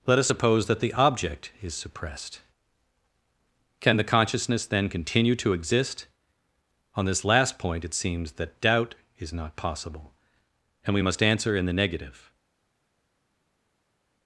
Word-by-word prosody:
Let 125 +1 +6
us 135 - +3
suppose 110 -4 +3
that - - 0
the - - -1
object - - +1
is - - -9
suppressed. - - -10 1.4
Can - - +5
the 105 - +2
consciousness 115 0 +1
then 100 -1 0
continue 100 +8 +1
to 115 - 0
exist? 110 +10 -1 0.9
On 105 - -2
this 95 0 -1
last 130 +5 +4
point 85 -4 -5
it 85 -2 -8
seems 85 -2 -3
that 80 +1 -9
doubt 115 0 +3 0.2
is 85 -3 -11
not 80 -2 -9
possible, 75 -3 -8 0.7
and 100 - -1
we 100 - +2
must 95 +2 0
answer 110 -1 +3
in 90 -1 0
the 90 - -2
negative. 90 -3 -3
100 Hz, 140 wpm, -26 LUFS, 85-115 Hz, 1.4 s, Let